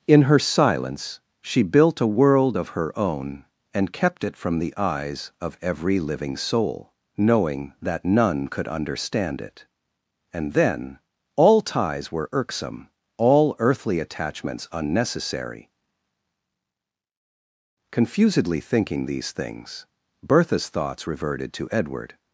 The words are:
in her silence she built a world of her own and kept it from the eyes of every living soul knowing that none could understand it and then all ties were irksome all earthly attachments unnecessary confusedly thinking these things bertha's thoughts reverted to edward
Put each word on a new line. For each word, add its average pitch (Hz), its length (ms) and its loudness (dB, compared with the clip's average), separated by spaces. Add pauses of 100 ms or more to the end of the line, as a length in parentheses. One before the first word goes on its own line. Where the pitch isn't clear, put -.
in 147 160 10
her 139 160 6
silence 69 800 0 (220)
she - 220 0
built 143 380 4
a 123 60 2
world 131 500 4
of 85 140 -4
her 80 280 -4
own 71 460 -4 (300)
and 98 200 0
kept - 300 -2
it 95 120 -6
from 85 240 -2
the 82 180 -4
eyes 73 640 -4
of 82 220 -8
every 90 380 0
living 73 360 -4
soul 101 560 -4 (240)
knowing 87 680 2
that 87 240 -4
none 90 420 2
could - 200 -6
understand 76 720 -4
it - 260 -14 (680)
and 76 200 -6
then 69 460 0 (360)
all 202 260 6
ties 76 500 -4
were 80 220 -4
irksome - 560 -6 (280)
all 139 420 4
earthly 113 400 0
attachments 76 720 -8
unnecessary 73 1000 -4 (2250)
confusedly 113 680 2
thinking 78 440 -2
these 65 260 -6
things 58 560 -10 (360)
bertha's 147 460 2
thoughts 71 400 -6
reverted 73 460 -6
to - 180 -8
edward 67 440 -4 (180)